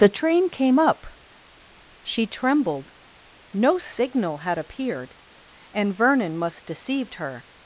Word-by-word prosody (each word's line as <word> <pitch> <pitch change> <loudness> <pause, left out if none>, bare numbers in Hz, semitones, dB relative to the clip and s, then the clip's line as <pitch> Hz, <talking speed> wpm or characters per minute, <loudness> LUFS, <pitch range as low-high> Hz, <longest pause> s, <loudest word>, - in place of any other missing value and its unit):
The 205 - +11
train 330 - +3
came 265 -3 +4
up. 320 - +3 1.0
She 230 -2 0
trembled: 255 - 0 0.6
no 260 - +4
signal 245 - -2
had 175 +2 -2
appeared, 160 - -6 0.6
and 205 -1 +1
Vernon 225 - +3
must 170 0 -4
deceived 255 - -5
her. 135 -5 -8
230 Hz, 120 wpm, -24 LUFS, 170-270 Hz, 1.0 s, The